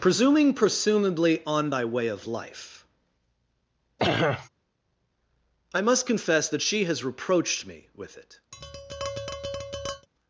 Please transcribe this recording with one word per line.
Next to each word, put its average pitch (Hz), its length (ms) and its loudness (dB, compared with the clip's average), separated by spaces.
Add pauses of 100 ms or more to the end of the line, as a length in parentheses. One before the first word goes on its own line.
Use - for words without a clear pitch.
Presuming 262 540 4
presumably 180 880 2
on 151 260 0
thy 131 140 0
way 117 240 0
of 101 180 -6
life?"" - 640 -10 (3000)
I 180 60 0
must 240 260 2
confess 170 420 2
that 147 160 -2
she 208 220 0
has 147 180 -2
reproached 156 640 -2
me 85 280 -18
with - 220 -16
it." - 220 -20 (1900)